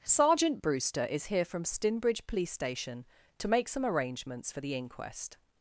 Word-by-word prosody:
"Sergeant 315 -2 +6
Brewster 135 -5 +2
is 150 0 -4
here 185 -4 +1
from 175 0 -6
Stinbridge 230 +5 0
police 185 -6 -3
station 125 -1 -5 0.3
to 210 - -4
make 230 +1 +4
some 270 -2 -1
arrangements 125 - -2
for 140 - -2
the 140 -1 -4
inquest. 125 -1 -8
175 Hz, 160 wpm, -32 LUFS, -, 0.3 s, Sergeant